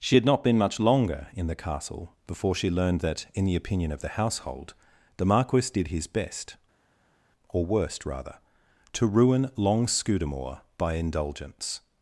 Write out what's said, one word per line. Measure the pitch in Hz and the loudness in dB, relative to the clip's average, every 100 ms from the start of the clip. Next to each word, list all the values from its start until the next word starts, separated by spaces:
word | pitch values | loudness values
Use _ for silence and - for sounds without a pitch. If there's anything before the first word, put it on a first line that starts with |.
She | - | 6
had | 127 | 4
not | 120 139 | 6 2
been | 120 113 | 4 4
much | 101 - | 2 2
longer | 110 135 107 71 71 | 4 4 2 -2 -8
in | 92 82 | -6 -4
the | 80 | -4
castle | 90 73 - - 87 _ - | -6 -6 -8 -12 -14 _ -14
before | 85 98 | -2 -2
she | 87 98 | 0 0
learned | 87 90 87 | 2 2 2
that, | 80 80 - | 0 -4 -8
in | - | -2
the | 98 87 | 0 0
opinion | - 95 82 | -2 -2 -2
of | 73 | -4
the | - - | -6 -4
household, | 113 - - 67 - - _ _ _ - | -4 -4 -8 -12 -14 -20 _ _ _ -2
the | 92 | 4
marquis | 107 127 127 123 | 4 4 2 2
did | 101 80 | -2 -2
his | 85 - | -4 -4
best, | 117 90 - - - _ _ _ _ _ _ _ _ _ | -6 -6 -10 -14 -18 _ _ _ _ _ _ _ _ _
or | 92 | -2
worst | 85 107 76 - | 0 0 0 -6
rather, | - 67 67 - _ _ _ _ _ | -8 -8 -12 -18 _ _ _ _ _
to | - | 0
ruin | 117 104 127 127 131 - | 2 6 6 4 -2 0
long | 98 110 117 | 2 2 0
Scudamore | - - 98 78 67 65 69 _ - | -2 0 0 0 -6 -8 -12 _ -4
by | 85 | -2
indulgence. | 82 82 78 73 71 73 - - - _ _ | 0 -2 -2 -4 -8 -14 -12 -12 -12 _ _